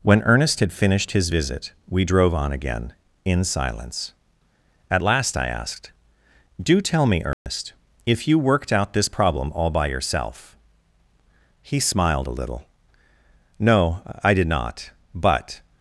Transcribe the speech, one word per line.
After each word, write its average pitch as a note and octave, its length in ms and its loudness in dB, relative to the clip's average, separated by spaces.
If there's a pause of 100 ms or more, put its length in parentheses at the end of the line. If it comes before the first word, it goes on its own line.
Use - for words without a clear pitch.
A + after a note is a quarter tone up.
When G#2 200 6
Ernest C3+ 380 4
had F#2+ 120 0
finished G2 380 0
his F2+ 180 0
visit D2+ 460 -4 (160)
we F#2 160 0
drove F2+ 280 4
on C#2+ 200 -2
again B1 400 -8 (320)
in F2+ 180 2
silence. B1 720 -6 (760)
At F2+ 120 2
last, A#2 340 0
I C2 120 -4
asked: A#1 440 -10 (680)
"Do F#3 220 2
tell D#3+ 260 0
me, F#2+ 200 2
Ernest, - 480 -10 (320)
if A#2 200 0
you D#3 120 4
worked C#3 340 0
out G2+ 220 0
this G2+ 160 0
problem D2+ 480 -2
all E2 160 0
by D2+ 160 0
yourself?" C2 680 -8 (1080)
He C#3+ 160 -4
smiled D#2+ 480 0
a B1 100 -6
little. B1 300 -8 (920)
"No, F#2+ 440 4 (200)
I G2+ 120 4
did F#2 120 2
not. C2 460 -4 (240)
But E2 460 -2 (200)